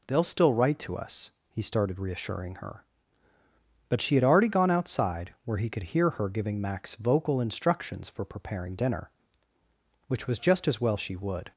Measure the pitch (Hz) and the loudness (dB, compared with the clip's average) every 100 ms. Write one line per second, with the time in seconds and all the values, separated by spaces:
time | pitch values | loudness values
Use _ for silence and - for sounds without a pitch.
0 | - 139 175 - 165 117 131 151 - 92 | 2 0 2 4 4 6 2 2 -4 -6
1 | - - - _ _ - 104 113 101 92 | -6 -8 -8 _ _ -6 0 0 0 -2
2 | 95 90 - 95 90 90 - - _ _ | -6 -6 -6 -6 -8 -10 -12 -14 _ _
3 | _ _ _ _ _ _ _ _ _ 120 | _ _ _ _ _ _ _ _ _ -2
4 | - 135 127 170 226 190 185 175 175 - | 2 4 6 6 6 4 4 2 0 -2
5 | 101 85 87 _ - 104 113 113 85 165 | 0 -2 -8 _ -4 -2 -2 -4 -2 2
6 | 170 - 101 107 104 104 98 98 - - | 2 2 -2 -2 -2 -2 -2 -4 -8 -4
7 | 113 147 156 131 120 - - - - 95 | 2 2 2 -2 -2 0 0 0 -6 -10
8 | 92 - 98 98 - 98 90 92 127 87 | -10 -10 -8 -10 -8 -6 -6 -2 -2 -2
9 | - _ _ _ _ _ _ _ _ _ | -8 _ _ _ _ _ _ _ _ _
10 | _ 127 - 120 - 180 - 117 117 104 | _ -4 -2 0 4 4 2 2 0 0
11 | - 92 98 90 - | -4 -6 -4 -6 -8